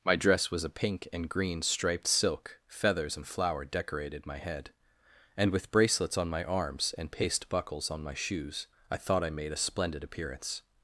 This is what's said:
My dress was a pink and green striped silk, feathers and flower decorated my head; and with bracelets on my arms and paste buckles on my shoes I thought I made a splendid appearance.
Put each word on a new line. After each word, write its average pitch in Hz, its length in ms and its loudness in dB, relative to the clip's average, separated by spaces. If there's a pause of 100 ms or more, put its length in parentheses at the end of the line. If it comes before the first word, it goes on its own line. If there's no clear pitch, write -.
My 92 120 6
dress 92 340 6
was 82 140 -2
a 80 60 -2
pink 101 440 -4
and 85 160 -4
green 90 320 0
striped - 460 0
silk, - 600 0
feathers 85 480 0
and 73 120 -10
flower 82 380 -2
decorated 73 600 -4
my 71 120 -6
head; 73 340 -6 (640)
and 98 160 4
with 95 180 0
bracelets 110 460 6
on 87 140 2
my 82 140 -2
arms 80 520 0
and 80 160 -6
paste - 380 0
buckles 80 400 -2
on 80 120 -4
my 73 120 -6
shoes 73 520 -4 (240)
I - 60 0
thought 92 280 2
I 82 60 -2
made 76 220 -6
a 76 60 -4
splendid 80 440 -2
appearance. - 600 -8 (220)